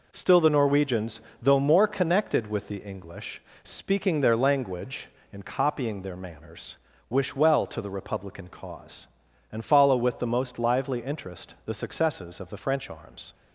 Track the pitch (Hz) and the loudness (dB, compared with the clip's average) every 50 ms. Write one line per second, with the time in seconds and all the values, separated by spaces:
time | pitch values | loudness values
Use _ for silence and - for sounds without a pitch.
0 | _ _ - - - - 180 175 160 156 151 147 143 139 143 147 147 - 127 107 | _ _ -14 -4 4 4 6 6 6 6 4 4 4 4 4 2 2 2 0 0
1 | 110 117 - - - - - _ 117 135 139 139 139 143 156 185 214 208 - - | 0 -2 -8 -10 -16 -20 -20 _ 4 4 4 4 6 4 6 4 4 2 2 -2
2 | 180 160 175 202 214 - - 127 110 104 107 101 - - 104 95 - 104 98 95 | 0 2 2 0 0 0 -2 -2 0 0 -4 -4 -4 -4 -10 -8 -8 -10 -10 -10
3 | 87 82 85 104 - - - - _ _ - - _ - - - - - 196 196 | -12 -12 -12 -12 -12 -12 -14 -14 _ _ -20 -20 _ -12 -12 -12 -2 -2 -2 0
4 | - 190 165 151 135 120 117 113 131 139 143 139 123 98 92 87 98 127 127 - | 2 0 2 4 4 4 4 4 4 2 2 2 -2 -4 -6 -8 -8 -8 -10 -14
5 | - - _ _ _ _ - 101 - - - - 139 147 - - 127 113 104 98 | -14 -18 _ _ _ _ -14 -14 -12 -8 -2 0 0 0 0 -2 -4 -4 -4 -4
6 | 90 95 90 90 92 90 82 76 76 78 82 - - - - _ _ _ _ _ | -6 -8 -8 -8 -10 -10 -12 -14 -16 -18 -18 -16 -16 -16 -18 _ _ _ _ _
7 | _ _ 123 135 131 - - 135 151 160 156 123 101 - - 117 98 101 95 98 | _ _ 0 0 0 0 0 2 4 4 4 4 0 -2 -4 -6 -6 -4 -6 -8
8 | - - - 101 95 98 - - 90 87 - - - 90 85 73 - - - - | -6 -4 -6 -6 -6 -8 -12 -12 -14 -14 -14 -12 -10 -10 -10 -12 -14 -18 -18 -18
9 | - _ _ _ _ _ _ _ _ _ - 110 107 - 151 143 143 143 135 123 | -20 _ _ _ _ _ _ _ _ _ -10 -10 0 4 6 6 6 6 4 4
10 | 117 127 120 - 123 117 120 123 131 - - - 117 117 123 131 131 139 131 120 | 2 0 0 0 -2 0 0 0 -2 -2 -4 -2 0 2 2 0 0 -2 -6 -4
11 | - 131 151 - - 90 87 - - - - _ _ - 110 - 120 107 - - | -4 -6 -8 -6 -8 -12 -12 -12 -16 -20 -20 _ _ -6 -6 -4 -6 -8 -2 0
12 | 160 160 - - 90 85 85 - 95 - 104 98 - 139 135 135 - - 82 78 | 0 0 0 -4 -12 -12 -10 -10 -10 -10 -10 -6 -2 -2 -2 -2 -4 -10 -14 -14
13 | 78 - 62 - - - _ _ _ _ | -16 -18 -14 -14 -14 -14 _ _ _ _